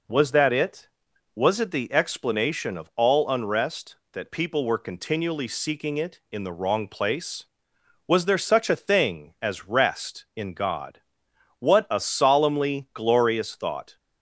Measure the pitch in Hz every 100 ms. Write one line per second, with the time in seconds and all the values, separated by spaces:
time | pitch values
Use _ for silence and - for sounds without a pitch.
0 | _ 120 143 147 139 123 190 - _ _
1 | _ _ _ 107 139 202 220 156 117 143
2 | 170 - 127 107 123 147 120 90 80 -
3 | 120 147 139 131 107 107 139 - - -
4 | _ 95 85 - 170 147 123 113 - 90
5 | - 160 170 156 120 - - 151 151 147
6 | 175 - _ 107 92 85 92 107 101 -
7 | 101 143 - - - _ _ _ _ _
8 | - 180 175 185 - 220 - 165 - 196
9 | 127 82 73 _ 110 92 92 123 117 -
10 | - - _ - 101 87 98 80 67 _
11 | _ _ _ _ _ _ 127 185 - 104
12 | - - 135 143 151 147 143 139 135 -
13 | 113 120 117 113 101 - 90 71 - _
14 | _ _